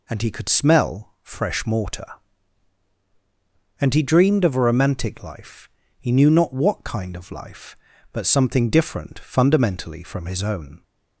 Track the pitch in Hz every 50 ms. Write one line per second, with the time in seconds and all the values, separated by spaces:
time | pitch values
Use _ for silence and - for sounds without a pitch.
0 | _ _ 117 101 - 113 - - 101 - - - - 147 165 151 92 - - 104
1 | 110 _ _ _ _ - - - 110 92 - - - 113 110 113 104 - - -
2 | - - - _ _ _ _ _ _ _ _ _ _ _ _ _ _ _ _ _
3 | _ _ _ _ _ _ _ _ _ _ _ _ _ _ _ _ 143 135 131 156
4 | 147 127 156 170 190 196 208 202 180 160 127 131 123 120 120 123 139 139 139 -
5 | - 110 - - - 80 76 - - - - - - _ _ _ _ _ _ _
6 | _ 123 123 131 143 151 156 165 170 - 131 131 143 202 - _ _ - - 107
7 | 92 92 90 87 85 - - 73 76 - - - - - - _ _ _ _ _
8 | _ _ - 117 98 - - 139 131 120 - 127 117 113 104 160 - - - 85
9 | 73 - - - - - - 127 127 139 147 143 123 104 92 85 - - 80 82
10 | 85 - - 98 85 85 92 90 101 107 104 87 76 67 73 - _ _ _ _
11 | _ _ _ _